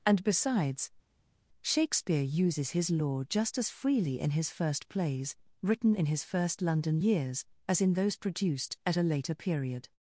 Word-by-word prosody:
And 205 -3 +5
besides, 190 - +1 0.7
Shakespeare 190 - +2
uses 150 -1 0
his 175 0 +1
law 145 -5 0
just 215 - -1
as 240 - +1
freely 215 - 0
in 145 - 0
his 160 +1 0
first 155 -4 -2
plays, 140 -8 -3 0.3
written 220 +2 +3
in 170 -6 +1
his 150 -1 -1
first 175 0 -1
London 160 -2 +1
years, 160 -9 +1 0.2
as 185 -1 +3
in 185 -1 +5
those 195 +3 +1
produced 175 -8 -2
at 175 -1 +2
a 175 - +3
later 160 -1 0
period. 135 -7 -4
170 Hz, 160 wpm, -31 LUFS, 145-195 Hz, 0.7 s, And